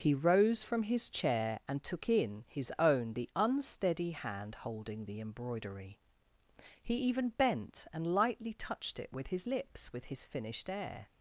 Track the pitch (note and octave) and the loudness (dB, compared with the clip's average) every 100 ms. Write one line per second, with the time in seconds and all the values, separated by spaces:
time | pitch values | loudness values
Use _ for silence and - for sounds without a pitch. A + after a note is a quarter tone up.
0 | D3+ C#3 E3 F#3+ G#3+ A#3 - A#3 G#3+ A#3+ | 4 4 6 6 6 4 0 0 2 0
1 | - - D#3 A#2 A2 A2 - C3+ - E3+ | 0 0 2 2 0 -2 -4 -2 -2 -2
2 | - A3+ A2+ G#2 - C#3+ B2+ - E3 C3+ | 2 4 4 -4 -8 -2 -2 4 6 6
3 | A2+ A2+ A#2+ - A3 C#4 C4+ - F#3+ E3+ | 2 -2 -2 2 2 2 0 2 0 2
4 | F3 D#3+ A#2+ G2+ G#2 A2 A#2+ A2 A2 G#2+ | -2 -4 -6 -4 -6 -8 -6 -6 -6 -6
5 | G#2 G#2 A2 A2+ B2 A#2 G#2 G2 F#2+ G2+ | -6 -6 -6 -6 -4 -4 -6 -8 -12 -16
6 | _ _ _ _ _ - - - - A#3+ | _ _ _ _ _ -20 -20 -12 -4 0
7 | B3 B3 B3 - C4 C#3+ G#2 - - D#3 | 0 0 -2 2 2 2 -4 -10 -10 -4
8 | E3 F3+ A#3 - A3+ G#3+ - - - - | 2 4 2 0 -8 -8 -8 -4 -4 -4
9 | - B2+ C#3 F3+ A#3+ B3+ - - - D#3+ | -6 -8 -4 -2 -2 -4 -4 -6 -6 -6
10 | - C#3 - C#3+ A2 A2+ - G3 E3 - | -6 -6 -4 -6 -4 -4 -4 -6 -6 -10
11 | G#2 _ | -14 _